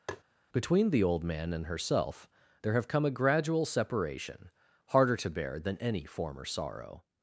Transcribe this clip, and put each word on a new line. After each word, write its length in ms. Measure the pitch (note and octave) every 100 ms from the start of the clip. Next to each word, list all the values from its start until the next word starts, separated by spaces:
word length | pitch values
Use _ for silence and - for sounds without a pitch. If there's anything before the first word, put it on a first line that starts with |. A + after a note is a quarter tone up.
| - - _ _ _
Between 380 | A#2+ - F3+ A3
the 140 | C#3
old 200 | F#2 F2
man 300 | E2+ D#2 E2
and 140 | E2 D#2+
herself 600 | E2 - C3+ D2 - - _ _ _
there 100 | G#2+
have 140 | A#2 -
come 180 | D3+
a 60 | D3
gradual 560 | B2 C3+ D#3 D#3 D#3+ D#3
separation, 800 | C3 G#2+ A#2 D#2+ C2 - B1+ - _ _ _ _
harder 280 | C3+ B2+
to 140 | A#2+ F#2+
bear 300 | D#2+ C#2 C#2+
than 180 | F#2 G2
any 280 | A#2+ G2+
former 400 | D2+ - D#2+ C2+
sorrow. 580 | B1 - D2 G#1 G1+ G1+ _ _